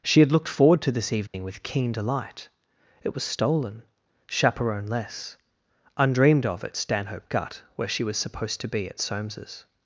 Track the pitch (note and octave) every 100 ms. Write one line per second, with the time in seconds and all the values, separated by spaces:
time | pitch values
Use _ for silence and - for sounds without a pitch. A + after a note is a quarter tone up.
0 | - D#3 C#3+ D#3 D#3 - C#3+ E3+ - A#2+
1 | - A2 G#2 F#2+ F#2+ - - C#3+ B2 A2
2 | G#2+ C3+ - - - _ _ _ _ _
3 | - - - - A#2 D#3+ A2+ A2+ _ _
4 | _ _ - - C3 - A#2 G#2 G#2 A#2
5 | G#2+ - - - _ _ _ _ _ -
6 | C3+ B2+ C#3 D3+ A#2 F2+ - - - G#2
7 | G2 G2+ _ A2+ E2 - _ - A#2 -
8 | A2 G#2+ - - G#2+ - A2 A2 F#2 -
9 | - G2+ G#2+ - - - _ _